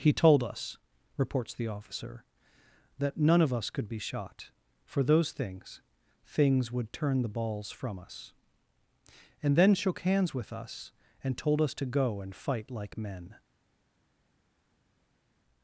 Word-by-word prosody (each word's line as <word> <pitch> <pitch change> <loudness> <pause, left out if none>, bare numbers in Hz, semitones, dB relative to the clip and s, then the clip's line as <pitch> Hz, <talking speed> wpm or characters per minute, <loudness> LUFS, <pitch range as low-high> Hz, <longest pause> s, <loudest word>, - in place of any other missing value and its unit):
"He 150 -2 +6
told 150 -6 +7
us," 115 - -6 0.4
reports 130 -3 -2
the 115 - -4
officer, 105 -1 -8 0.7
"that 140 0 -2
none 160 +2 +6
of 155 -6 +4
us 115 -4 -1
could - - -5
be 110 +1 -6
shot, - - -7 0.3
for 140 - -1
those 155 +4 +4
things 95 -9 -8 0.4
things 135 -4 +3
would 120 -2 -4
turn 140 -4 0
the 120 - -2
balls 105 -1 -4
from 110 -7 -7
us; 90 - -13 1.1
and 145 -1 +3
then 195 +4 +8
shook 190 -1 -1
hands 185 -1 +2
with 125 -5 -6
us, - - -10 0.3
and 130 -2 -2
told 150 +2 +1
us 150 -3 +2
to 140 - -4
go 125 -6 0
and 95 0 -10
fight 115 +2 -4
like 105 -5 -8
men." 100 -2 -9
130 Hz, 145 wpm, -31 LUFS, 110-150 Hz, 1.1 s, then